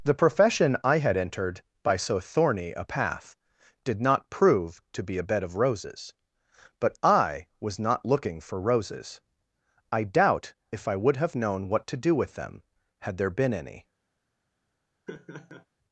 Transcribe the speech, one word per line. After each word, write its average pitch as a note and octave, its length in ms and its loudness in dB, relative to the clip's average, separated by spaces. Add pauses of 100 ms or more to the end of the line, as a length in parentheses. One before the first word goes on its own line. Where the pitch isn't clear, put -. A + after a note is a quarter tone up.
The C#3+ 120 2
profession E3+ 680 4
I C#3 140 4
had C3 180 2
entered F#2 460 -4 (220)
by C#3+ 120 2
so - 240 -2
thorny G2+ 520 0
a - 140 -8
path - 500 -6 (480)
did G#2+ 180 -2
not C3+ 300 0
prove G2 500 2 (120)
to - 100 -6
be F2+ 160 -4
a F2 40 -4
bed G2 200 0
of F2 140 -8
roses. A2 540 -2 (680)
But - 240 0
I A2 420 2 (140)
was G#2 180 -6
not A2 260 0
looking G#2+ 380 0
for - 180 -8
roses. G2+ 640 -2 (680)
I A2+ 140 0
doubt C3+ 500 0 (160)
if - 160 -8
I G#2 80 0
would B2 220 2
have D#3+ 180 -4
known G2 340 -2
what A2 160 0
to - 120 -8
do E3 180 2
with A2 180 -2
them A1 300 -14 (380)
had G2 160 -6
there G2 120 0
been B2 240 0
any. C2+ 320 -10 (2000)